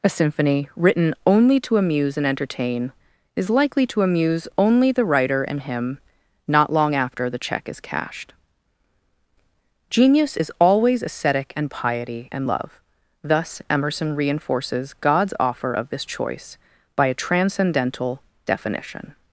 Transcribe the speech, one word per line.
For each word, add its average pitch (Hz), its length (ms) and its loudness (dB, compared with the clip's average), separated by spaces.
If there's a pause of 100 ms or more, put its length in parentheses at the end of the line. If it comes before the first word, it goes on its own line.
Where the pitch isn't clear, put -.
A 202 60 4
symphony 147 640 0
written 170 380 2 (140)
only 240 320 6
to 233 180 0
amuse 147 400 0
and 147 80 -2
entertain 127 680 -4 (440)
is 185 160 -4
likely 269 360 2
to 214 140 -2
amuse 165 460 0 (100)
only 240 340 4
the 247 140 0
writer 135 380 2
and 143 180 -6
him 127 380 -6 (480)
not 151 260 4
long 151 220 2
after 127 340 -2
the 123 80 -8
check - 320 -6
is - 100 -12
cashed. - 540 -8 (1600)
"Genius 277 460 4
is - 260 -4
always 220 420 4
ascetic - 540 -2
and 151 120 -2
piety 120 600 -6
and 135 180 -4
love," - 320 -4 (460)
thus 156 460 -2
Emerson 147 440 -2
reinforces 139 760 -4
"God's 170 480 0
offer 127 320 0
of 123 200 -4
this 135 140 -8
choice" - 540 -8 (380)
by 139 100 4
a 131 80 0
transcendental 151 1040 0 (260)
definition. - 680 -6 (180)